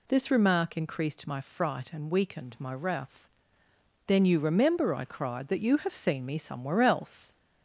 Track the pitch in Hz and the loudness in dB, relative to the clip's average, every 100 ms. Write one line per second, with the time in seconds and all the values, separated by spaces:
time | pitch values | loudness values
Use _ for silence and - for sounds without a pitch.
0 | _ 269 - 254 202 175 165 - 160 - | _ 0 4 4 6 4 0 -4 -6 -2
1 | 156 - - 143 - - 160 135 127 156 | -4 -4 -8 -8 -8 -4 -4 -4 -10 -10
2 | 151 185 196 - 127 117 135 131 180 156 | -2 0 0 -6 -12 -10 -10 -6 -4 -4
3 | 131 - _ _ _ _ _ _ _ _ | -8 -18 _ _ _ _ _ _ _ _
4 | - 196 185 170 151 175 285 339 233 139 | 2 4 6 4 4 4 4 2 0 -2
5 | 131 - 135 123 139 190 220 294 381 - | -6 -6 -4 -4 -4 -2 2 0 0 -2
6 | - 135 127 156 - 127 131 185 247 165 | -2 -2 -4 -8 -8 -8 -2 2 4 2
7 | - - - _ _ _ | -4 -16 -18 _ _ _